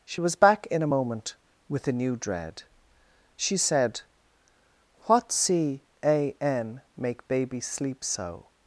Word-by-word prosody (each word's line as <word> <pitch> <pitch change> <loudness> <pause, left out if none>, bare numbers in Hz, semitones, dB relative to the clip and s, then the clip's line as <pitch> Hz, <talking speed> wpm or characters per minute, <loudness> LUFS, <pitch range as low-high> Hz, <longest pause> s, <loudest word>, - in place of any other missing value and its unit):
She 175 - -7
was 175 0 0
back 205 +2 +7
in 165 -1 -1
a 150 -3 +1
moment 120 -5 -2 0.3
with 145 0 -5
a 140 - +1
new 125 0 -1
dread. 90 -8 -7 0.7
She 195 - 0
said: 140 - +2 1.0
"What 230 +1 +4
C 150 -6 +2 0.2
A 150 -2 +2
N 130 -3 -3
make 120 -2 -6
Baby 130 -1 -2
sleep 135 +2 -5
so?" 85 -2 -5
135 Hz, 140 wpm, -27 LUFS, 120-160 Hz, 1.0 s, back